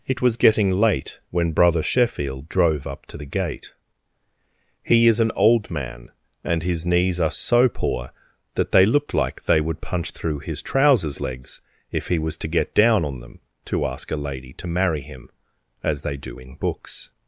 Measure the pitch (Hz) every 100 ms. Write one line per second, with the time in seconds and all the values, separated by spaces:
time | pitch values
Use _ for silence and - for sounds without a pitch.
0 | - 131 127 113 117 107 98 92 110 76
1 | - - _ 87 85 80 87 82 - -
2 | 120 - 69 67 76 92 85 73 69 69
3 | - 73 71 98 87 64 - _ _ _
4 | _ _ _ _ _ _ _ _ - 117
5 | 117 110 113 - 107 117 - 80 60 58
6 | 58 _ _ _ - 85 87 85 85 87
7 | 92 90 80 - - 120 127 - 76 62
8 | 60 _ _ _ _ - 87 98 98 143
9 | - 82 67 - - 80 78 80 - 87
10 | 85 - 85 73 85 76 - 135 147 120
11 | 82 69 69 64 64 - _ _ _ 80
12 | - 87 78 - 80 82 76 - 113 107
13 | 76 65 58 - _ _ - 85 69 65
14 | - 76 71 67 65 - 87 85 92 78
15 | 69 67 57 _ _ _ _ _ 82 73
16 | 76 71 64 60 65 69 90 - - -
17 | - _